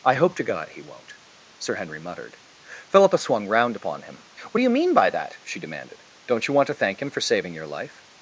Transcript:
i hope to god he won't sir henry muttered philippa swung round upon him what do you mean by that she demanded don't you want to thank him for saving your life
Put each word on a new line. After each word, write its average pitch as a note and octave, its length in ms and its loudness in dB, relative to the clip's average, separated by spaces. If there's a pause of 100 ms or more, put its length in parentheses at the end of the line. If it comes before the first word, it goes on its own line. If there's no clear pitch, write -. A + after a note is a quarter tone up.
i C3 120 4
hope E3+ 220 2
to D3+ 60 -4
god E2+ 260 -4
he D#2 120 -16
won't D2 320 -20 (460)
sir - 160 -4
henry E2 240 -10
muttered D#2+ 400 -12 (500)
philippa F#3+ 300 6
swung G#2+ 280 0
round A#2 280 2
upon D#2+ 300 -8
him - 200 -18 (280)
what A3+ 80 0
do B3 40 2
you B3+ 80 4
mean D#4+ 240 2
by G2 160 6
that - 320 -6
she - 160 -12
demanded D#2 460 -12 (240)
don't A2+ 180 0
you C#3 80 -2
want C#3 140 6
to D3 60 -4
thank G2 280 -2
him C#3+ 80 -4
for - 100 -6
saving F2+ 360 0
your D#2+ 100 -10
life D2+ 380 -10 (180)